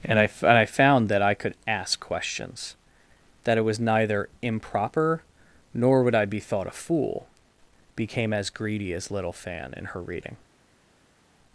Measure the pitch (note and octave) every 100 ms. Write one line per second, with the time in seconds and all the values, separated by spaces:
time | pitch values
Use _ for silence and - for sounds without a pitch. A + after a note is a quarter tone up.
0 | - A2 G#2+ - - A#2 G#2+ - C#3 C3+
1 | G#2+ G2+ G2+ G#2 G#2 - - G#2 F#2+ -
2 | - E2+ - - F#2+ - - - _ _
3 | _ _ _ _ - A2 A2 G#2+ A2+ A2
4 | A2 G#2 - - A#2+ A2 - G#2 A2 -
5 | D#3+ D#3+ _ _ _ _ _ A#2+ B2 C3+
6 | B2 A2+ G#2 G#2+ - G#2 F2+ - - E3
7 | D#2 G1+ - _ _ _ _ _ _ -
8 | A2 B2 A2+ G#2 G2 - G#2+ G#2+ G2 F2
9 | - G2 F2 - F2+ E2 C2 - F#2+ F#2
10 | F2 F2 - - _ _ _ _ _ _
11 | _ _ _ _ _